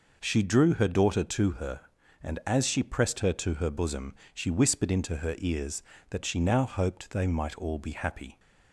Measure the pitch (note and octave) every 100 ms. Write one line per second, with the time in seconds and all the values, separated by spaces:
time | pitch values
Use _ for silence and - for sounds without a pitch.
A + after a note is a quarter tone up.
0 | _ _ - A2+ F#2+ A2+ E3 A#2+ G2+ F2+
1 | G2+ F#2+ E2 - G2+ D#2+ C#2+ B1+ _ _
2 | _ _ - D#2+ - B2+ B2+ - A#2+ -
3 | A#2 - G2 E2 G2 D#2 E2 D2 E2+ C#2
4 | C2+ - - - F#2+ E2+ C#3 - F#2+ F#2
5 | - D2+ D#2+ - F2 D#2 C#2+ - - -
6 | _ - - F2 F2 B2 C3 - F#2 -
7 | - G2+ F#2 D#2+ D2+ - E2 D#2 D2+ D2+
8 | F2 - C2+ _ _ _ _